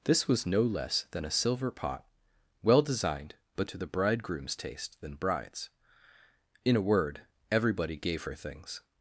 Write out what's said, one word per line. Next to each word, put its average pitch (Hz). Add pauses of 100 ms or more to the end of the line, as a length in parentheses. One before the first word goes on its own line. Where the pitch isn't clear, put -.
This -
was 123
no 98
less 95
than 85
a 76
silver 123
pot, 67 (580)
well 120
designed, 87 (200)
but 98
to 98
the 87
bridegroom's 92
taste -
than 73
bride's. 78 (960)
In 123
a 107
word, 92 (280)
everybody 92
gave 82
her 67
things. - (180)